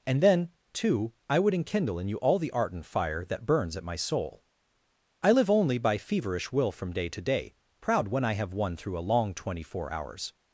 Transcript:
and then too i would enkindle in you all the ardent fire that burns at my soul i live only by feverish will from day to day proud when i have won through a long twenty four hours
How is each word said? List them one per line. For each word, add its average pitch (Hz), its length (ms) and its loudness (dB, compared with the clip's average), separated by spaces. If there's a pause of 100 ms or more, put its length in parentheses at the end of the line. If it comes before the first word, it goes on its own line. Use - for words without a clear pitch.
and 131 160 2
then 175 280 6 (240)
too 113 400 0 (160)
i 143 80 2
would 196 160 2
enkindle 165 460 -2
in 92 80 -2
you 101 100 -2
all 156 220 2
the 165 120 -4
ardent 92 340 -2
fire 82 400 -2
that 95 200 -6
burns 104 320 0
at 90 60 -8
my 87 120 -6
soul 82 480 -4 (800)
i 190 100 6
live 233 200 6
only 180 280 4
by 110 200 2
feverish 101 540 -2
will 127 200 2
from 90 220 -8
day 87 160 -2
to - 100 -8
day 87 360 -2 (260)
proud 196 260 0
when 117 160 -2
i 110 100 0
have 98 200 -4
won 92 240 -2
through 92 200 -6
a 82 40 -4
long 107 320 0
twenty 85 300 -6
four 82 280 -6
hours 73 400 -8 (220)